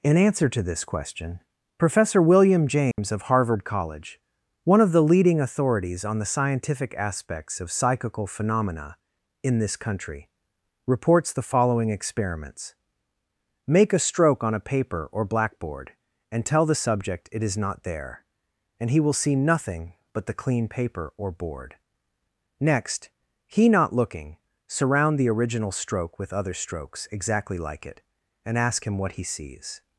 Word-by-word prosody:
In 145 +3 +5
answer 185 -6 +4
to 115 - -2
this 85 -2 -4
question, 85 +2 -8 0.4
Professor 195 +3 +5
William 185 -2 +7
James 120 -8 0
of 105 -1 -4
Harvard 120 -5 +2
College, 80 -7 -7 0.4
one 200 +6 +7
of 200 -7 +4
the 165 -1 +7
leading 175 +1 +6
authorities 115 -10 -1
on 105 +1 -3
the 105 - -4
scientific 140 0 -2
aspects 95 -6 -6
of 90 -1 -9
psychical 125 -4 -1
phenomena 100 -8 -4 0.5
in 125 -4 +1
this 105 -2 -1
country, 85 -9 -8 0.6
reports 165 +6 +3
the 135 - -5
following 120 -2 +2
experiments: 90 - -6 0.9
"Make 195 +8 +5
a 190 - +5
stroke 155 -10 +3
on 110 -1 0
a 105 - -7
paper 130 - -3
or 110 - -2
blackboard, 110 0 -4 0.4
and 115 0 -3
tell 155 +1 +4
the 155 - +2
subject 100 - -3
it 110 0 -5
is 105 -3 -2
not 100 -2 -5
there, 75 -7 -10 0.5
and 115 +1 -3
he 150 +6 +4
will 150 -2 +2
see 145 -1 +2
nothing 135 - -1 0.2
but - - -6
the - - -7
clean 120 -4 -1
paper 110 -8 -6
or 100 -2 -6
board. 80 -7 -11 0.8
Next, - - 0 0.3
he 225 +3 +5
not 210 - +5
looking, 85 -10 -4 0.3
surround 145 +2 +2
the 125 -3 +3
original 115 -2 -1
stroke 85 -2 -5
with 100 -2 -9
other 95 -2 -4
strokes - - -8
exactly 105 -2 -3
like 75 -3 -9
it, - - -16 0.4
and 115 +1 -2
ask 120 -1 0
him 100 -2 -4
what 95 -1 -4
he 95 - -10
sees. 75 -7 -9
110 Hz, 155 wpm, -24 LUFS, 95-140 Hz, 0.9 s, William